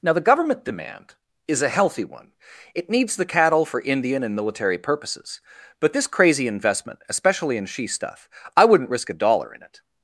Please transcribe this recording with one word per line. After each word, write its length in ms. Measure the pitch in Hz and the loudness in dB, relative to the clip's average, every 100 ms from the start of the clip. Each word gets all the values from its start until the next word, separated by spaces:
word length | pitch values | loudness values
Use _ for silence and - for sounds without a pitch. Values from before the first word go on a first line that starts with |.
Now 100 | 170 | 2
the 80 | 165 | 2
government 440 | - 294 330 262 | 4 4 2 -4
demand 500 | - 90 69 - - _ _ _ - | -6 -10 -12 -16 -20 _ _ _ -4
is 140 | 143 | -2
a 80 | 143 | 0
healthy 360 | 180 190 - | 0 0 -2
one: 260 | 76 62 - _ - - - | -10 -12 -20 _ -20 -20 -10
it 160 | - 175 | -10 -2
needs 280 | 233 233 - | -2 0 -2
the 80 | |
cattle 400 | 180 175 160 160 | -2 2 4 2
for 140 | 156 127 | 0 -4
Indian 440 | 135 135 127 135 | -2 -2 -2 -2
and 120 | 117 | -4
military 440 | 104 107 107 101 90 | -4 -4 -2 -2 -2
purposes; 640 | - 147 - - - - _ - - _ | -2 -4 -4 -12 -14 -20 _ -20 -20 _
but 140 | 156 | 0
this 140 | 285 - | 0 -4
crazy 400 | - 180 139 123 | 4 4 4 -2
investment, 500 | 104 107 98 - - - | 0 -2 -2 -8 -18 -8
especially 480 | - 185 190 151 | -2 0 0 -4
in 120 | 117 98 | -4 -6
she 180 | - | -8
stuff, 420 | 110 - - - _ - - - | -8 -6 -8 -12 _ -20 0 4
I 80 | |
wouldn't 240 | 226 190 123 | 6 6 2
risk 220 | 123 - | -6 -6
a 80 | 82 | 0
dollar 340 | 107 104 65 | 2 2 0
in 100 | - | -16
it." 200 | - _ _ _ | -20 _ _ _